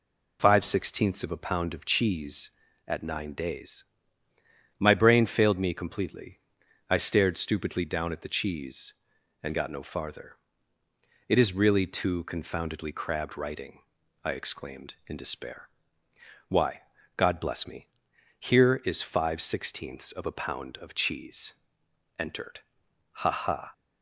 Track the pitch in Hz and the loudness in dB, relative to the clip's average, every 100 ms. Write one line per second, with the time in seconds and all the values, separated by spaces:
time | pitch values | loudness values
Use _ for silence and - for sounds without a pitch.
0 | _ _ _ _ 104 104 - 98 - - | _ _ _ _ 6 6 4 0 0 0
1 | 104 - 82 85 - 90 85 78 - - | 0 0 -6 -6 -2 -2 -2 -4 -2 0
2 | 113 85 71 - - _ _ _ - 80 | 2 0 -4 -8 -10 _ _ _ -6 -4
3 | 82 78 76 69 85 69 69 - _ _ | -4 -6 -8 -4 -4 -6 -10 -18 _ _
4 | _ _ _ _ _ _ _ _ 104 95 | _ _ _ _ _ _ _ _ 6 8
5 | 113 117 113 - 107 92 95 85 87 - | 8 8 6 6 4 4 0 -2 -6 -4
6 | 92 - 82 - _ _ _ _ _ 92 | -6 -6 -16 -20 _ _ _ _ _ -2
7 | - 107 98 85 - 104 95 - 82 85 | 2 4 4 0 -2 -2 0 -4 -2 -2
8 | 85 80 - - 104 80 67 - - _ | -4 -4 -6 -4 -2 -4 -8 -12 -14 _
9 | _ _ _ _ 78 80 71 73 - 85 | _ _ _ _ -4 -4 -4 -6 -8 -6
10 | 78 - - - _ _ _ _ _ _ | -6 -10 -18 -20 _ _ _ _ _ _
11 | _ _ _ 110 110 92 104 101 92 - | _ _ _ 4 4 6 4 4 2 0
12 | 95 90 82 85 76 85 82 78 78 - | 0 0 -2 -8 -4 -4 -4 -6 -8 -8
13 | - 78 73 - 73 73 69 - _ _ | -4 -4 -4 -6 -8 -8 -12 -18 _ _
14 | _ _ 85 67 - - 71 67 67 - | _ _ -6 -4 -6 -6 -10 -12 -16 -18
15 | - 76 65 - 62 - - _ _ _ | -12 -8 -6 -6 -8 -12 -18 _ _ _
16 | _ _ - - _ 90 71 - _ _ | _ _ -20 -20 _ 2 2 -4 _ _
17 | _ - 90 85 80 60 - - _ _ | _ 0 2 2 -6 -4 -8 -10 _ _
18 | _ _ _ _ - 127 127 135 - 82 | _ _ _ _ 4 6 6 4 -2 -4
19 | - 87 80 82 - 92 - - 71 64 | -2 -2 0 0 -2 0 -4 -6 -10 -10
20 | - - 80 - - 65 65 - 80 - | -10 -6 -6 -6 -6 -6 -8 -14 -10 -4
21 | - 69 71 - - _ _ _ _ _ | -4 -4 -8 -8 -8 _ _ _ _ _
22 | _ - 80 - - - _ _ _ _ | _ -8 -6 -6 -14 -16 _ _ _ _
23 | _ - - - - 73 - - _ _ | _ -2 -2 0 -2 -4 -6 -20 _ _